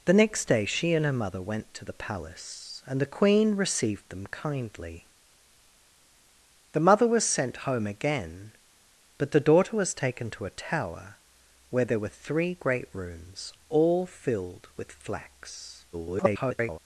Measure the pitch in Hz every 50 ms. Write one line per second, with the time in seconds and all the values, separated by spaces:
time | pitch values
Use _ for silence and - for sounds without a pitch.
0 | _ - 180 202 220 220 - - - - 143 110 104 - - - - 170 165 156
1 | 151 147 135 123 110 95 85 95 90 98 107 110 - - - - 110 - - _
2 | - - 110 90 76 80 82 - - - - - - - - - - 131 135 135
3 | 143 - - - 208 202 208 214 220 220 208 196 196 - - - - 110 104 -
4 | _ _ - 92 98 - - - - 156 143 135 120 107 - - 85 82 82 85
5 | _ _ _ _ _ _ _ _ _ _ _ _ _ _ _ _ _ _ _ _
6 | _ _ _ _ _ _ _ _ _ _ _ _ _ _ - 151 160 185 202 208
7 | 240 233 233 226 - - - - 139 123 - - - 143 131 120 107 104 101 _
8 | - 147 151 131 90 80 82 92 101 107 _ _ _ _ _ _ _ _ _ _
9 | _ _ _ _ 147 143 - 151 127 151 151 175 190 - - 214 190 - - -
10 | 143 127 123 - 120 110 - - 104 90 - - - - 175 156 117 87 82 87
11 | 92 98 101 _ _ _ _ _ _ _ _ _ _ _ - 127 123 107 120 107
12 | 104 101 - - - - 143 160 170 180 180 - - 135 127 123 135 - - 95
13 | 90 87 87 82 82 90 98 - - - - _ _ _ - 151 160 170 175 180
14 | 185 180 - - - 139 117 98 90 90 90 98 - - _ - - - - -
15 | - - 101 - - - _ _ - - - - - - - - - _ - 85
16 | 82 85 90 104 - 107 104 - 143 127 120 - 117 113 80 80 _